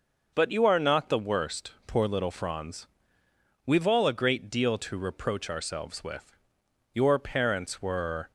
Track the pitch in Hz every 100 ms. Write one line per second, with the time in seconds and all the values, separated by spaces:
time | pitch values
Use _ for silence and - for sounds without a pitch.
0 | _ _ _ - 156 208 226 175 147 151
1 | - 123 104 101 78 - - - - 120
2 | 107 101 90 - 90 80 78 - - _
3 | _ _ _ _ _ _ - 165 175 233
4 | 180 117 127 127 104 120 123 110 - 95
5 | 92 - - 101 - 82 - 80 80 -
6 | 82 76 _ _ _ _ _ _ _ 117
7 | 139 143 - 135 120 98 90 - 95 92
8 | 85 82 80